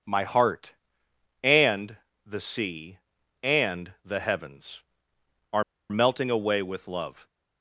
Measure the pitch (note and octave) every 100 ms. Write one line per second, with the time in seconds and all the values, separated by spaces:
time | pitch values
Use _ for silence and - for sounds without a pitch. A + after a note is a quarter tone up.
0 | - G2+ F#2+ B2 A#2+ E2+ - _ _ _
1 | _ _ _ _ C3 D3 C#3 G2 G#2 G#2+
2 | _ _ G#2+ G2+ - - G2+ D#2+ E2 F#2+
3 | _ _ _ _ C3 D3+ A2 F2+ F2 -
4 | - G2 G#2+ F#2+ D2+ C#2 - - _ _
5 | _ _ _ _ _ G#2 G#2+ _ - G#2
6 | B2 B2+ B2+ A2+ G#2 G#2 F#2 F#2 - F2+
7 | D2+ - - _ _ _